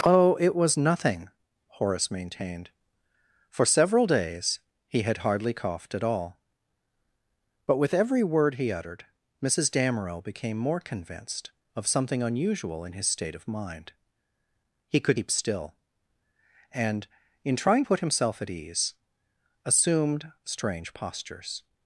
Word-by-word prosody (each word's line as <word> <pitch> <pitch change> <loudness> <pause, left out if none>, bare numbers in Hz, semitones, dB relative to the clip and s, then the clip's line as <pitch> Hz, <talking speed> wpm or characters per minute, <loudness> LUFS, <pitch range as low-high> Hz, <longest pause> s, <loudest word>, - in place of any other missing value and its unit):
Oh, 180 +1 +8
it 175 +1 +4
was 165 -3 +4
nothing, 145 - +1 0.4
Horace 95 -4 -1
maintained; 90 -1 -9 0.8
for - - +2
several 225 +10 +6
days 85 - +1 0.3
he - - 0
had 115 -1 -1
hardly 105 +3 0
coughed 90 -8 -7
at - - -4
all. 100 -6 -2 1.3
But - - +4
with 145 +3 +1
every 230 +7 +3
word 155 -6 +3
he 125 -3 -1
uttered, 85 -2 -9 0.4
Missus 135 +3 +3
Damerel 110 -11 -1
became 110 +2 -7
more 145 +9 -1
convinced 110 - -9 0.2
of - - -7
something 130 -2 +1
unusual 120 - -2
in 90 0 -11
his 100 +2 -2
state 80 -1 0
of - - -17
mind; 100 -8 -9 1.0
he - - +4
could - - +2
keep - - -5
still, - - -1 1.0
and, 105 -3 -2 0.4
in 135 -2 +1
trying 200 - +4
put 190 -2 +3
himself 125 - +1
at - - -7
ease, 85 -1 -2 0.7
assumed 155 -2 +4
strange 85 -7 -5
postures. - - -9
120 Hz, 130 wpm, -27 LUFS, -, 1.3 s, Oh